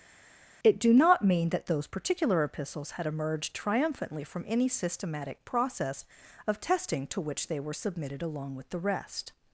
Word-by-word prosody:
It 440 -3 +8
do 230 0 +6
not 325 - +8
mean 170 -3 +4
that - - -2
those 150 -3 -1
particular 225 - +1
Epistles 145 0 -6
had 170 -3 -4
emerged 155 0 -3
triumphantly 220 - -1
from 175 +4 -8
any 240 +4 +2
systematic 175 - -4
process 240 - -2 0.4
of 210 -1 0
testing 320 - 0
to - - -3
which 150 -4 -3
they 160 -4 -3
were 150 +2 -6
submitted 155 -6 -5
along 140 -5 -5
with 130 - -13
the 180 - -4
rest. 200 +3 -3
170 Hz, 165 wpm, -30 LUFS, 150-230 Hz, 0.4 s, It